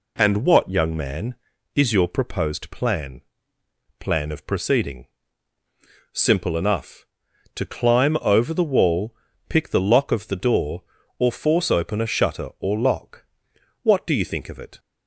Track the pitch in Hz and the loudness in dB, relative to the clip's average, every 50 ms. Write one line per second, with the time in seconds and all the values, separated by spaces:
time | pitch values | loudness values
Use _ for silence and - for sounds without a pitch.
0 | _ _ _ - 110 104 101 104 123 175 175 131 - - 95 90 80 82 80 80 | _ _ _ 2 2 2 4 2 4 6 6 4 4 4 0 0 0 0 -2 -4
1 | 73 67 69 78 98 123 120 _ _ _ _ _ _ _ _ 143 143 110 107 98 | -4 -4 -4 -6 -6 -6 -8 _ _ _ _ _ _ _ _ 0 0 2 2 2
2 | 90 87 - - 127 - - 98 82 76 76 - - - - - 127 120 101 80 | 2 2 0 -6 -4 -4 -4 -4 -4 -4 -4 -6 -10 -14 -8 -6 -4 -4 -2 -4
3 | 71 67 65 62 _ _ _ _ _ _ _ _ _ _ _ _ _ _ _ _ | -6 -10 -14 -16 _ _ _ _ _ _ _ _ _ _ _ _ _ _ _ _
4 | - 98 85 78 73 76 76 - _ - 101 90 - - 139 127 85 82 65 64 | -4 -2 -2 -2 -2 -4 -6 -8 _ -6 -4 -4 0 0 0 0 0 -4 -8 -12
5 | 62 _ _ _ _ _ _ _ _ _ _ _ _ _ _ _ _ _ _ _ | -16 _ _ _ _ _ _ _ _ _ _ _ _ _ _ _ _ _ _ _
6 | _ _ _ - - - 107 92 - 95 80 82 90 104 101 85 - - - - | _ _ _ 0 2 2 2 0 0 -4 -4 -2 0 0 -2 -2 -4 -14 -20 -20
7 | _ _ _ _ _ _ _ _ _ _ _ - 95 _ - - - 120 117 123 | _ _ _ _ _ _ _ _ _ _ _ -8 -8 _ -6 0 2 2 4 4
8 | 131 151 156 - - 110 101 110 120 139 160 165 175 151 135 120 98 87 82 90 | 2 2 0 0 2 4 4 4 2 0 -2 -2 -2 0 2 2 4 4 2 -2
9 | 104 117 _ _ _ _ _ _ _ _ - 160 - - - 98 95 101 113 135 | -4 -6 _ _ _ _ _ _ _ _ -2 -2 -2 0 -2 0 2 4 4 4
10 | - - 123 104 - - 98 87 - 123 120 95 76 73 80 87 _ _ _ _ | 4 2 -4 -4 -4 -8 -8 -2 0 0 0 0 -2 -4 -8 -10 _ _ _ _
11 | _ _ _ _ 127 123 - - - 151 156 175 - - 104 85 85 - 107 107 | _ _ _ _ 0 0 0 0 0 2 2 2 2 2 0 0 0 -2 -2 -4
12 | 113 110 - - 110 85 - - 76 65 - _ - 95 104 107 120 131 98 80 | -2 -2 0 0 0 -2 -2 -6 -10 -10 -8 _ -4 -2 -2 0 0 0 0 -2
13 | - _ - - _ _ _ _ _ _ _ _ _ _ _ _ _ 220 208 180 | -6 _ -20 -20 _ _ _ _ _ _ _ _ _ _ _ _ _ 2 2 2
14 | _ - 151 113 90 - - 76 69 - 76 64 60 - - - _ _ _ _ | _ -2 -2 -2 -2 -2 -4 -8 -6 -8 -12 -12 -12 -14 -16 -20 _ _ _ _
15 | _ | _